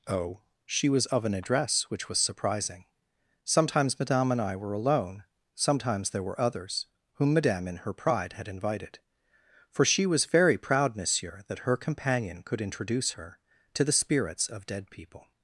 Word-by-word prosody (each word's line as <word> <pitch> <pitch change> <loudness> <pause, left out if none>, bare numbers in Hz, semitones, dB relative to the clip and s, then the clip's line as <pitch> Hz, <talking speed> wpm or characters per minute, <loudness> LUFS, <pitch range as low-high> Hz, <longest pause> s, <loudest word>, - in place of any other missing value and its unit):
"Oh, 90 +1 -4 0.2
she 145 - +1
was 135 -4 +4
of 125 -4 0
an 105 -3 -1
address 95 -1 +2
which - - -8
was - - 0
surprising. 95 -3 0 0.6
Sometimes 145 -5 +3
madame 130 -2 +2
and 120 -1 +1
I 95 -3 -3
were 100 +1 -7
alone. 105 -4 -1 0.3
Sometimes 120 -8 0
there 100 - -5
were 95 +7 -8
others, 110 -6 -2 0.3
whom 145 +1 +2
madame 110 - +2
in 90 -1 -8
her 85 - -8
pride - - -1
had 95 - -12
invited. 105 +1 -6 0.7
For - - +3
she 195 - +5
was 160 -7 +3
very 165 0 +6
proud, 135 -3 +1
monsieur, 100 +1 -1
that - - -9
her 125 0 +2
companion 125 - -3
could 120 +2 -5
introduce 115 +5 -2
her - - -13 0.3
to 145 - +3
the 150 - 0
spirits 140 -2 +2
of 105 -4 -13
dead 100 -1 -9
people. - - -20
115 Hz, 170 wpm, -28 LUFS, 95-140 Hz, 0.7 s, very